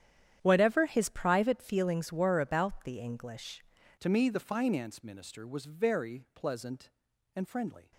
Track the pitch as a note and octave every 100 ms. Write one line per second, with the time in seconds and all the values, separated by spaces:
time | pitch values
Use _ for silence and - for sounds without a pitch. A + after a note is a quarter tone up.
0 | _ _ _ _ F#3 F#3 A3 D4+ D#4+ A#3+
1 | G3+ - F3+ F#3 A3 A3 - G3 F3+ E3+
2 | D#3+ D#3+ F#3 F3 C#3 D#3+ G3 - - A#2+
3 | A#2+ A#2 A#2+ A#2 - - _ _ - _
4 | F3 G#3 B3+ G#3 - G#3+ B3+ D3+ A#2 -
5 | A2 G2 F#2 - A2+ C#3+ C#3 D#3 A3+ G3+
6 | A#2 B2+ - - D#3 B2 B2 B2+ - _
7 | _ _ _ F#3+ F#3+ B3 G#3 F2+ _